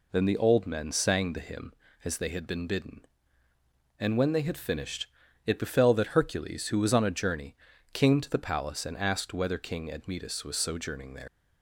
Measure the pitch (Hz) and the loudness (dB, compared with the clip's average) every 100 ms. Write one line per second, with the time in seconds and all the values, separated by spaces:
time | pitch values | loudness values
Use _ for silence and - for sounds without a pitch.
0 | _ 92 95 101 113 117 92 80 78 - | _ 2 2 4 6 6 4 -6 -4 0
1 | - 95 92 78 76 78 80 _ _ _ | 2 2 0 -4 -8 -12 -12 _ _ _
2 | 87 - 82 90 80 87 87 95 - - | -8 -4 -4 -6 -6 -6 -2 -4 -4 -18
3 | _ _ _ _ _ _ _ _ _ _ | _ _ _ _ _ _ _ _ _ _
4 | 107 110 143 156 147 - - 78 69 - | 0 2 2 2 -2 -4 -4 -4 -4 -8
5 | - _ _ _ - 104 104 - 123 110 | -12 _ _ _ -2 -2 2 6 6 6
6 | 104 165 - 82 80 85 - 104 107 120 | 4 2 2 -6 -6 -8 -2 2 4 4
7 | 107 87 98 82 69 _ - - _ - | 2 0 -2 -2 -8 _ -20 -20 _ 4
8 | 139 143 139 - - 78 71 76 85 80 | 6 6 2 -4 -2 -4 -2 -6 -8 -2
9 | 98 98 - 87 92 87 - 85 80 76 | 0 0 -2 -2 -2 -2 -4 -6 -6 -8
10 | 92 90 - - 76 71 - 82 82 69 | -6 -8 -6 -8 -6 -4 -2 -4 -6 -8
11 | 65 65 64 _ _ _ | -12 -14 -16 _ _ _